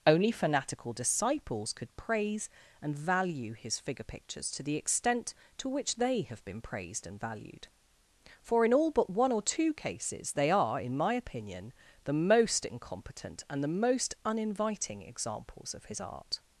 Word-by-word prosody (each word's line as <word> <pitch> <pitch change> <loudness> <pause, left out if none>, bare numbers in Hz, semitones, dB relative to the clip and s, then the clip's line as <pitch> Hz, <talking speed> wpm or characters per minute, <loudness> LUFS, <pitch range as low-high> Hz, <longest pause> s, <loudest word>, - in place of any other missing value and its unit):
Only 175 +9 +8
fanatical 145 - 0
disciples 125 - +1
could 120 - -13
praise 215 -1 -1 0.3
and 150 0 -4
value 165 -8 0
his 115 0 -3
figure - - -7
pictures - - -7
to - - -5
the 145 +2 -1
extent 240 +9 +2 0.2
to 270 - -3
which 265 -3 0
they 245 -2 +2
have 115 - -11
been 110 - -10
praised 90 -6 -7
and 100 - -12
valued; 115 -2 -9 0.7
for 230 0 +4
in 230 - +5
all 310 +5 +6
but 295 -10 +2
one 250 +7 +4
or 215 -3 +1
two 320 +6 +2
cases, - - -4
they 145 0 +3
are, 200 +3 +4
in 125 +2 -4
my 160 +9 +3
opinion, 110 - -7 0.3
the 140 - -1
most 210 +8 +6
incompetent 120 0 -11
and 140 0 -3
the 150 +4 -1
most 245 +5 +2
uninviting 215 - -1
examples - - -7
of - - -17
his - - -7
art. - - -5
180 Hz, 165 wpm, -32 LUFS, -, 0.7 s, Only